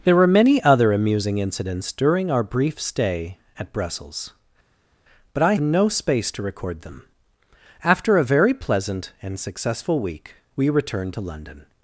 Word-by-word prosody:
There 180 -1 +6
were 180 +1 +7
many 230 +9 +6
other 120 -6 +6
amusing 105 0 0
incidents 95 -1 -5
during 165 +6 +1
our 125 -3 +2
brief 130 +8 -2
stay 85 0 -3 0.2
at - - -10
Brussels, - - -7 1.0
but 140 - -1
I 175 +6 +5
no 165 +8 +2
space 155 - -1
to - - -9
record 90 -4 -8
them. - - -17 0.8
After 185 +4 +4
a 165 - +4
very 145 - +4
pleasant 100 - -4
and 95 0 -9
successful 120 - -3
week, 85 - -9 0.2
we 135 +2 +1
returned 100 -11 -2
to 105 - -8
London. 75 -5 -13
120 Hz, 150 wpm, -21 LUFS, -, 1.0 s, were